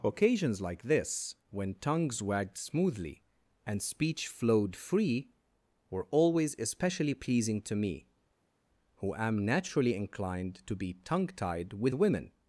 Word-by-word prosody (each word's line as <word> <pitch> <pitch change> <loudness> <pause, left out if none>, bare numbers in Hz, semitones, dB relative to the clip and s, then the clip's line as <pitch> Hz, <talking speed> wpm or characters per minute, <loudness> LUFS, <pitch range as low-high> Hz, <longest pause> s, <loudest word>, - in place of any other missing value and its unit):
Occasions 205 - +3
like 90 -3 -6
this, - - +1 0.2
when 95 -1 -4
tongues 145 -7 0
wagged 100 -1 -1
smoothly 110 - -1 0.4
and 105 -1 -3
speech 155 0 -1
flowed 105 -6 +2
free, 180 - +1 0.6
were 95 0 -4
always 160 -1 +5
especially 155 +5 0
pleasing 115 -5 +1
to 110 - -4
me, 100 -8 -2 0.9
who 100 0 -3
am 110 -2 0
naturally 135 - +3
inclined 95 -2 -5
to 110 - -3
be 95 -2 -5
tongue 175 - +1
tied 90 - -5
with 125 +6 +1
women. 205 +11 +2
110 Hz, 130 wpm, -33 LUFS, 100-155 Hz, 0.9 s, always